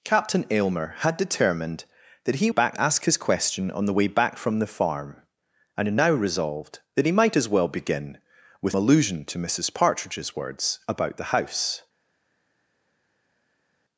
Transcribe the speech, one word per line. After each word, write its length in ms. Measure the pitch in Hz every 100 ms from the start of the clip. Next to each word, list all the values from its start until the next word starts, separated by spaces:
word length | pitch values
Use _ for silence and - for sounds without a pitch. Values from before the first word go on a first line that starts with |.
Captain 420 | - 214 - 185 -
Aylmer 460 | 107 98 87 80 -
had 160 | 156
determined 720 | 165 185 - 110 85 80 80 - _ - _
that 120 | -
he 140 | 135 220
back 300 | 220 120
ask 320 | - 139 - -
his 120 | -
question 520 | - 90 - - 95
on 140 | - 101
the 80 |
way 140 | 98 101
back 300 | 107 117 -
from 220 | - 107
the 80 | 107
farm, 540 | - 87 73 71 71 _ _ _ _ _ -
and 200 | 104
now 160 | 107 165
resolved 680 | 147 101 87 78 76 76 - _
that 100 | -
he 60 | 147
might 240 | 190 226
as 140 | 156 113
well 180 | 101 85
begin 500 | 87 - 76 73 67 _ _ _ _
with 160 | 190 196
allusion 500 | 107 156 117 85 73
to 120 | 87
Missus 320 | 85 - -
Partridge's 680 | - 175 - 98 - 73 -
words 440 | 67 69 - - -
about 300 | 104 80 -
the 180 | 82 120
house. 480 | 71 - - - _ _ _ _ _ _ _ _ _ _ _ _ _ _ _ _ _ _ _ _ _